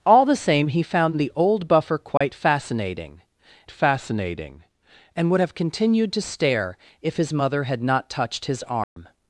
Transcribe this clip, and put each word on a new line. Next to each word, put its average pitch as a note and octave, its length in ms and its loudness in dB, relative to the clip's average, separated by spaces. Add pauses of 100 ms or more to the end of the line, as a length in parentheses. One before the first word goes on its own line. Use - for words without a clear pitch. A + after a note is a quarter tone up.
All B3 220 8
the C#4+ 100 4
same D3 340 2
he D#3 120 -2
found D#3+ 380 0
the D3 160 -2
old F3+ 320 0
buffer D#3+ 320 2
quite C#3+ 340 -2
fascinating F#2 880 -4 (480)
fascinating, F2 920 -2 (520)
and E3+ 140 0
would F#3 100 2
have F3 140 0
continued A3 600 0
to G#3+ 80 -2
stare A2 540 -2 (280)
if D#3+ 140 -2
his D#3+ 140 0
mother C#3+ 320 0
had B2 200 -4
not C3 260 0
touched - 360 -6
his C3+ 180 -4
arm. G#2+ 440 -6 (220)